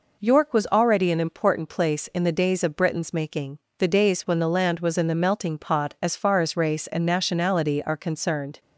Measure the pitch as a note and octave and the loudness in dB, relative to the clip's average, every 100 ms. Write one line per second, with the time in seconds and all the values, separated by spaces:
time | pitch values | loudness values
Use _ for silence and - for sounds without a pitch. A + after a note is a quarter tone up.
0 | _ _ G#3 C4+ D4 A3 G3+ G#3+ A#3 G#3 | _ _ 4 4 4 0 2 2 4 4
1 | F3+ E3 E3 - G3+ - D#3+ - E3 D3+ | 2 2 -2 0 0 0 -4 -2 0 0
2 | - F3+ F3 D#3+ F#3 F#3 E3+ D3+ F3+ E3+ | -4 -2 0 2 0 0 -2 0 0 0
3 | D#3+ E3 D#3 D3+ C3+ C#3+ _ _ F3+ G3 | -4 -4 -4 -6 -8 -12 _ _ 0 4
4 | G#3 F3+ - E3 E3 F3+ F3+ E3+ E3+ E3 | 2 0 -2 0 2 2 0 0 -2 0
5 | E3 E3 F3+ G#3 E3+ D#3 - D#3 D3 - | 0 0 0 0 -4 -6 -2 -2 -2 -4
6 | F3 - G3+ G3 E3 E3+ D#3+ D#3 - E3+ | -6 -2 0 0 0 0 -2 -2 -4 -2
7 | E3+ F3+ - E3+ F3+ F#3 D3+ C#3+ - D#3 | 0 0 -2 -2 0 0 0 -2 -4 -6
8 | F3 D#3 - D3+ C#3 - _ | -6 -4 -4 -4 -6 -12 _